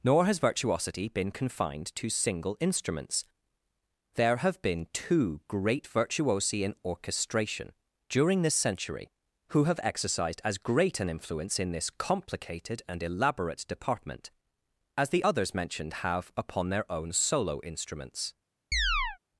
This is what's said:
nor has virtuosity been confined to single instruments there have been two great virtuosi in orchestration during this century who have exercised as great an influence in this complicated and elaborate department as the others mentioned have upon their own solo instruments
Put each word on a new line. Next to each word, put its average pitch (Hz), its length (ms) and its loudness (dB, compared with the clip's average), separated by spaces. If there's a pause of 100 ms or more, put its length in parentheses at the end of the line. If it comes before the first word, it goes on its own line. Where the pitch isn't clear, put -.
nor 147 220 6
has 196 140 2
virtuosity 104 680 0
been 98 240 0
confined 80 640 -4
to - 140 -4
single 92 500 0
instruments 95 640 -2 (920)
there 120 220 4
have 175 240 0
been 82 320 0
two 104 540 2
great 104 400 0
virtuosi 110 800 2
in 98 200 -2
orchestration - 920 -2 (340)
during 175 340 4
this 156 140 2
century 82 540 -2 (400)
who 147 160 6
have 170 180 2
exercised 92 600 -2
as 107 140 0
great 151 420 2
an 95 100 0
influence 80 500 -4
in 92 120 0
this 82 180 -4
complicated - 960 -4
and 87 160 -6
elaborate 90 640 -2
department - 640 -6 (680)
as 139 120 2
the 185 140 2
others 151 340 0
mentioned 82 400 -4
have 90 420 -2
upon 92 320 -2
their 98 220 -2
own 82 200 -4
solo 90 520 0
instruments - 720 -8 (1040)